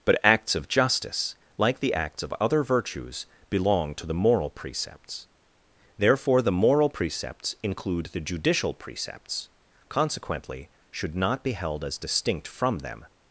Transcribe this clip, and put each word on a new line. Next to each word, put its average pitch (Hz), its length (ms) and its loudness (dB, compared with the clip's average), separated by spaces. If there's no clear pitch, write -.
But - 180 4
acts 110 320 4
of 73 120 -4
justice, - 680 0
like 113 220 2
the 135 140 0
acts 78 300 -4
of - 160 -6
other 147 240 2
virtues, 107 640 -2
belong 92 460 2
to - 100 -10
the 80 80 -4
moral 92 360 4
precepts. - 800 -12
Therefore 127 440 4
the 110 100 2
moral 135 380 4
precepts - 760 -6
include 92 440 -2
the - 140 -6
judicial 82 520 0
precepts, - 760 -12
consequently 80 800 -4
should 80 240 -6
not 95 280 0
be 135 100 -2
held 78 300 -4
as 71 140 -6
distinct - 500 -4
from 123 320 -2
them. 58 260 -12